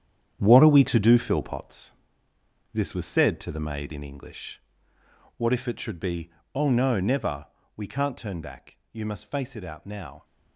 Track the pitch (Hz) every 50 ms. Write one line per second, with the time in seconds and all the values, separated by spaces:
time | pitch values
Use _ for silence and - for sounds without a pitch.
0 | _ _ _ _ _ _ _ _ 101 101 117 131 151 156 147 143 131 - - 110
1 | 95 113 120 120 - - 95 78 - - - - - _ - - - - _ _
2 | _ _ _ _ _ _ _ _ _ _ _ _ _ _ - 107 98 - - 92
3 | 85 - - 165 151 113 82 - - 85 73 76 76 78 73 71 73 69 73 73
4 | 71 71 69 69 - - - - - - - _ _ _ _ _ _ _ _ _
5 | _ _ _ _ _ _ _ _ 117 117 127 123 - 127 110 - - 117 95 82
6 | 95 90 87 85 80 - _ _ _ _ _ 135 151 143 127 120 131 135 120 98
7 | 92 107 131 135 110 90 73 71 76 _ _ _ _ _ _ - 104 - - 143
8 | 143 143 127 - - 107 92 82 76 71 65 - _ - _ _ _ _ _ 113
9 | 107 107 107 98 - _ - 143 131 - - 113 90 85 78 78 _ 98 104 101
10 | 87 71 69 80 _ _ _ _ _ _ _